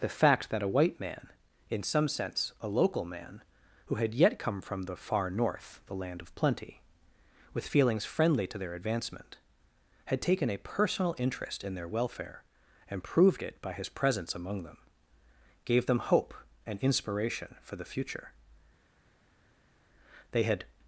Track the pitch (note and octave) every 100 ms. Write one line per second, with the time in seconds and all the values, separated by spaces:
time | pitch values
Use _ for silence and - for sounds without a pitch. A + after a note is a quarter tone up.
0 | G#2+ - D3+ C3 - G#2+ G2+ A#2 F3 -
1 | F#2 - - - _ _ _ G#2+ - D3+
2 | D3+ - F#2+ - - - G#2+ G#2+ F#3+ A#2+
3 | F2 F2 - G#2 - _ _ - - A2
4 | A2+ A#2 F3 - - G2 - G2 F#2 F2+
5 | - G#2 F#2 G2 A2+ - - - - F#2+
6 | F#2 F2+ E2+ - D3 A#2 - - - _
7 | - _ _ _ - B2+ - C#3+ B2+ A2
8 | - - E3 C3+ F#2 G2+ F2+ F2 G#2 A#2
9 | - - - - _ _ _ _ _ _
10 | - C3 - F#3 B2+ G2+ - - G#3 -
11 | F3+ D#3 B2+ - - - G2 F#2 E2+ A2
12 | A#2+ - E2+ - _ _ _ _ - F#2+
13 | - - F#3+ D3 F2+ - F#2+ F#2 F#2 -
14 | C#3 A2 D#2+ F2+ F2+ G2+ E2 - _ _
15 | _ _ _ _ - _ - A#2+ B2 A#2+
16 | - E3+ - - - - - G2+ C3 B2+
17 | - G2+ A2+ - - - - F#2 F2 -
18 | - - - - - - _ _ _ _
19 | _ _ _ _ _ _ _ _ _ _
20 | - - - A#2+ G#2+ G2+ - _